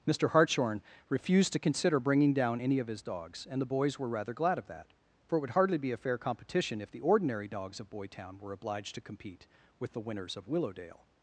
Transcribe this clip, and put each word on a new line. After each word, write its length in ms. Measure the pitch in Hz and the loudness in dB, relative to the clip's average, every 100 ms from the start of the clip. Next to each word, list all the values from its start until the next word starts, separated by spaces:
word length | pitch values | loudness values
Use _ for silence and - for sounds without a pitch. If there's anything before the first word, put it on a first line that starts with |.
Mister 240 | - 151 139 | 0 2 4
Hartshorn 520 | 160 160 - 120 104 - - _ | 6 6 4 0 -2 -8 -20 _
refused 440 | 135 - 185 185 | -2 6 6 6
to 60 | 151 | 2
consider 400 | 165 143 180 147 | 0 2 2 2
bringing 340 | 127 139 147 | 4 6 6
down 280 | 135 120 120 | 6 2 0
any 200 | 127 135 | 2 0
of 80 | 113 | 0
his 160 | 107 | -6
dogs, 440 | - 92 82 - - | -6 -8 -8 -14 -6
and 120 | 131 | -4
the 60 | 127 | -2
boys 320 | 135 143 131 | 0 0 -2
were 100 | 127 | -4
rather 240 | 117 104 | -4 -6
glad 240 | 117 170 160 | -2 0 0
of 100 | - | -6
that, 260 | 80 - _ _ _ _ | -16 -16 _ _ _ _
for 120 | 165 | -2
it 20 | |
would 100 | 139 | 2
hardly 260 | 180 190 170 | 2 4 2
be 140 | 135 | -2
a 60 | 120 | -4
fair 200 | 135 123 | -4 -2
competition 640 | 131 120 - 180 - 110 | -4 -6 -2 -2 -2 -6
if 100 | 101 | -8
the 100 | 120 | -4
ordinary 480 | 135 214 156 110 101 | 2 4 2 -2 -6
dogs 300 | 107 95 92 | -8 -8 -12
of 100 | 107 | -12
Boytown 500 | 104 101 - 92 98 | -10 -10 -12 -14 -12
were 140 | 101 | -12
obliged 420 | 98 110 104 101 | -8 -6 -6 -6
to 60 | - | -12
compete 460 | - 107 107 87 - _ _ _ | -12 -14 -14 -16 -20 _ _ _
with 140 | 123 | -8
the 80 | 123 | -6
winners 360 | 110 104 90 104 | -6 -8 -8 -10
of 100 | 95 | -4
Willowdale. 640 | 165 127 87 85 82 _ _ | -4 -4 -8 -16 -18 _ _